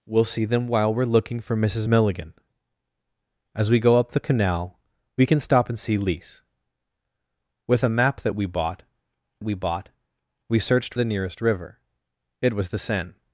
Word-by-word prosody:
"We'll 115 +1 +3
see 110 0 -2
them 120 +2 0
while 110 -2 +2
we're 125 +3 0
looking 115 0 +1
for 115 +1 -3
Missus 110 0 -1
Milligan. 105 -8 +2 1.2
As 110 0 -1
we 120 -1 +5
go 120 +1 +6
up 120 0 -1
the 145 - 0
canal, 90 - -1 0.4
we 130 - +6
can 150 +2 +3
stop 125 -2 +3
and 120 - -5
see 110 0 -1
Lise." 95 -6 -5 1.2
With 125 0 +2
a 125 - +4
map 120 +4 +2
that 105 - -2
we 105 -1 -2
bought 90 -1 -4 0.6
we 110 - -2
bought, 90 -1 -5 0.6
we 115 -1 +3
searched 125 +3 +1
the 120 -1 +1
nearest 95 -3 -4
river: 110 -7 -1 0.6
it 125 -2 +2
was 100 -3 -4
the - - -5
Seine. - - -4
110 Hz, 170 wpm, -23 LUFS, 100-120 Hz, 1.2 s, go